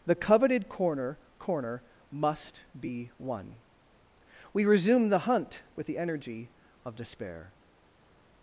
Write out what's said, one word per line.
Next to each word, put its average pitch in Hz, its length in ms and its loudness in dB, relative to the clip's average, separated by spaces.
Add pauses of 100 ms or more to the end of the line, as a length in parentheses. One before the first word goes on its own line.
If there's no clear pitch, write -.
The 170 100 4
coveted 226 520 4
corner 147 520 -2 (180)
corner 123 460 -4 (260)
must 151 560 -4 (140)
be 120 380 -8
won. 113 440 -10 (920)
We 208 100 2
resume 208 460 6
the 180 160 2
hunt 220 380 0 (120)
with 156 100 -6
the 147 120 -6
energy 135 540 -8 (340)
of 113 100 -12
despair. 92 580 -12 (880)